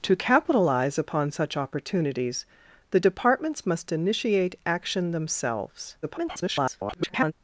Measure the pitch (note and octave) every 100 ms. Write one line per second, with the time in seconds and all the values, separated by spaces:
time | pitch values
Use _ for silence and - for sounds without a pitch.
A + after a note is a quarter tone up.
0 | - F3+ - B3+ - C4+ E3+ B2+ C3+ D3+
1 | D3 D#3+ D3 - D3+ D3 C3+ D3 - F#3
2 | D3+ B2+ B2 B2 - _ _ - _ F#3
3 | F#3+ - B3 B3+ D#4 D4 - E3 - D#3+
4 | F3+ A3 A#3 G3+ F3+ - - E3+ - F#3+
5 | F3 E3+ D#3 - B2+ A2 - - - -
6 | D3+ - E4+ - F3+ - C3 - G2+ -
7 | - - D#3+ -